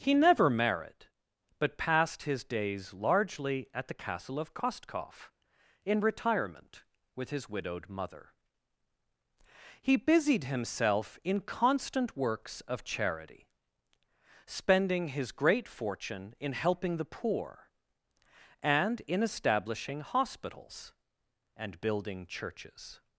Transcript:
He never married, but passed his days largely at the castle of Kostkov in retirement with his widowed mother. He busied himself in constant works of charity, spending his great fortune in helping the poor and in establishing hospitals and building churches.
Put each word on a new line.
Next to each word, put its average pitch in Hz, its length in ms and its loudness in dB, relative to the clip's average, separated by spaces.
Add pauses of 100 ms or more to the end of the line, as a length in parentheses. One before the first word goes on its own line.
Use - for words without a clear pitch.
He 277 140 4
never 285 340 8
married, 110 560 0 (540)
but - 180 0
passed 160 460 2
his 139 200 -2
days 101 480 -4
largely 139 800 0
at 123 160 -8
the - 120 -10
castle 135 400 -6
of 156 160 -10
Kostkov - 760 -6 (560)
in 208 140 2
retirement 196 840 -2 (320)
with 127 140 -6
his 143 180 -6
widowed 90 400 -6
mother. 95 440 -8 (1500)
He 262 280 4
busied 285 380 4
himself 117 800 0
in 196 180 0
constant 254 760 0
works 120 460 -4
of - 240 -6
charity, 80 640 -4 (960)
spending 180 640 2
his 131 240 -4
great 185 340 2
fortune 101 720 -6
in 139 140 -4
helping 175 420 0
the 156 160 -6
poor - 580 -6 (960)
and 160 380 2
in 185 200 -2
establishing 113 800 0
hospitals - 920 -4 (640)
and 101 240 -10
building 101 440 -4
churches. - 760 -14 (160)